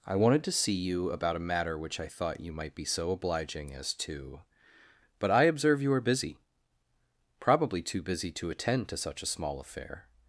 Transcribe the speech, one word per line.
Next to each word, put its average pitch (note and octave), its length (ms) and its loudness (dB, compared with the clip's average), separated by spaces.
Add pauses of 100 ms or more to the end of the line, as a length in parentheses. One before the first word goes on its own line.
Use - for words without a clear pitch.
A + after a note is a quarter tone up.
I F#2+ 100 -2
wanted A#2+ 300 6
to F#3+ 60 -2
see - 220 2
you F2+ 380 0
about E2+ 240 0
a E2+ 140 -4
matter E2+ 280 0
which D#2 220 -6
I D#2+ 80 -6
thought E2 340 -4
you D#2+ 140 -8
might D#2 200 -8
be E2 120 -8
so E2+ 260 -2
obliging D#2+ 640 -2
as C2+ 200 -6
to C#2+ 460 -8 (760)
But G2+ 120 0
I A#2+ 140 8
observe D3+ 380 4
you C#3 100 2
are C3 80 4
busy B2 380 0 (1000)
probably B2 440 4
too F#2 200 -4
busy F2 280 -4
to E2 200 -6
attend A#2 380 0
to - 100 -6
such - 240 -6
a - 40 -6
small C#2+ 360 -4
affair." - 480 -12 (180)